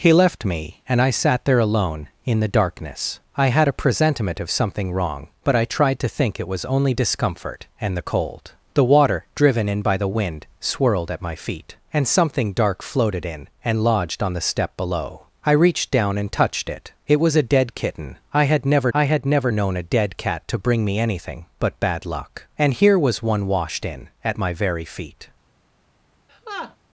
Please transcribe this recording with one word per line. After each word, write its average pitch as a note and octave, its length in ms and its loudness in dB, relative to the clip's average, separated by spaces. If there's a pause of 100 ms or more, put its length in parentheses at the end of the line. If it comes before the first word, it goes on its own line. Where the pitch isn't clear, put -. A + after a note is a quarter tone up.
He E3 120 6
left F3 320 4
me, D#2+ 440 -4
and B2 100 2
I C3 120 4
sat C3 340 0
there C3 140 4
alone G2 480 0 (180)
in A2+ 140 2
the G#2+ 180 2
darkness. E2+ 640 -2 (160)
I C3+ 140 2
had D3 180 4
a C#3 60 0
presentiment B2 640 0
of F2+ 100 -6
something G2 420 -2
wrong, D#2+ 360 -2 (160)
but C3+ 120 2
I A#2 100 2
tried C3+ 340 0
to C3+ 80 -2
think A2 320 -2
it E2+ 80 -6
was F#2 180 -4
only C3+ 300 0
discomfort G2 720 -4 (120)
and G2 160 -2
the F2 60 -2
cold. - 520 -4 (200)
The C#3+ 100 4
water, B2 520 4
driven A#2 340 2
in G2+ 140 -2
by G2 140 2
the G2 100 -2
wind, F#2+ 400 -4 (120)
swirled F#2+ 520 0
at E2+ 100 -6
my E2 140 -6
feet. - 400 -10 (180)
And D3 140 0
something C#3+ 440 0
dark G2+ 300 0
floated G2 460 -2
in D2 200 -10 (160)
and A2 200 0
lodged G#2+ 400 0
on F#2+ 100 -2
the F2 80 -4
step - 340 -4
below. F2 520 -6 (180)
I D3+ 60 2
reached E3 400 2
down G2+ 260 2
and G#2 140 -4
touched - 360 0
it. - 260 -12 (120)
It D3 140 4
was D#3 160 2
a C#3 160 2
dead C3 240 2
kitten. D#2+ 400 -6 (180)
I D3 120 4
had C#3 200 0
never C3 280 2
I D3 120 2
had C#3+ 200 0
never C3+ 260 2
known G2+ 280 0
a F2 140 -6
dead G#2 260 0
cat E2+ 300 -4
to - 100 -4
bring A#2 260 0
me G2+ 140 0
anything F#2 480 -4 (120)
but - 220 -2
bad F2 240 -2
luck, - 440 -10 (100)
and C#3+ 160 2
here G3+ 240 4
was C3+ 240 0
one G#2+ 240 0
washed F#2 400 -2
in D2 240 -10 (120)
at A2 140 -4
my F#2 160 -2
very E2+ 320 -2
feet. - 460 -14 (1700)